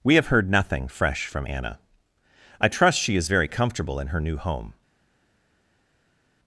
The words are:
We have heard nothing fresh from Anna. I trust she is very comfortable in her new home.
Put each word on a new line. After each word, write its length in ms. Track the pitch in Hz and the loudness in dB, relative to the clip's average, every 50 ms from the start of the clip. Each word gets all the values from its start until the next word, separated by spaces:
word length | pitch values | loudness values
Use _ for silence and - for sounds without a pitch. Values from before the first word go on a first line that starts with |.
| _ | _
We 120 | 127 156 | 6 4
have 120 | 160 151 | 4 4
heard 220 | - 135 113 101 95 | 4 2 2 4 4
nothing 380 | 98 98 98 - 87 67 65 | 2 2 2 0 -4 -6 -6
fresh 400 | 65 - - 92 73 69 - - | -10 -4 -2 -2 -2 0 -4 -10
from 200 | - - 71 69 | -8 -8 -8 -8
Anna. 320 | 64 69 65 62 57 53 - _ _ _ _ _ _ _ _ _ _ _ _ - - - _ | -6 -8 -8 -8 -8 -12 -12 _ _ _ _ _ _ _ _ _ _ _ _ -20 -20 -6 _
I 80 | - 107 | -2 -2
trust 320 | - - 175 180 - - | 2 4 4 4 4 2
she 160 | - - 101 | -2 0 0
is 140 | 90 85 85 | 0 0 2
very 180 | 98 95 78 | 2 0 0
comfortable 500 | 73 - - 120 120 - - 82 69 69 | 0 0 -2 -2 0 0 -4 -6 -4 -4
in 100 | 69 69 | -6 -6
her 120 | 69 78 82 | -4 -4 -4
new 160 | 78 80 80 | -2 -4 -4
home. 400 | 73 - 90 78 60 57 52 - _ _ _ _ _ _ _ _ _ _ _ _ _ _ _ _ _ _ _ _ _ _ _ _ _ _ _ _ _ _ _ _ _ _ | -4 -4 -6 -6 -6 -8 -14 -18 _ _ _ _ _ _ _ _ _ _ _ _ _ _ _ _ _ _ _ _ _ _ _ _ _ _ _ _ _ _ _ _ _ _